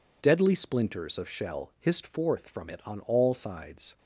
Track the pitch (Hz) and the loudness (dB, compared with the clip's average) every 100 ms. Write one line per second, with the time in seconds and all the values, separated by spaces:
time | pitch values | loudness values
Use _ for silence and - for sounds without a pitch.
0 | _ _ 143 165 190 180 - 123 110 92 | _ _ 4 6 4 2 0 0 0 -4
1 | 78 - 90 - - 71 69 _ 165 170 | -8 -8 -8 -8 -6 -6 -10 _ 0 0
2 | - - 165 117 - - 90 92 - 104 | -2 -4 -2 -2 -4 -12 -12 -12 -10 -10
3 | - 120 127 127 107 87 - - - - | 0 4 4 2 -6 -10 -12 -10 -10 -10